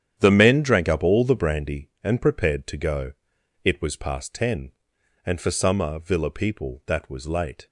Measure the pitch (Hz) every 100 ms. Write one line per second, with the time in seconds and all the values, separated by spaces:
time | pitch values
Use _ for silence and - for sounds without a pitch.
0 | _ _ 101 101 110 139 139 104 82 78
1 | 85 107 123 131 82 76 71 71 69 _
2 | 95 123 151 - 80 73 - 73 78 71
3 | 65 - _ _ _ _ 95 87 78 -
4 | - 67 - - 117 92 65 _ _ _
5 | _ _ - 87 92 - 95 98 80 78
6 | - 90 76 - 107 - 67 65 - 80
7 | - 67 71 85 78 - -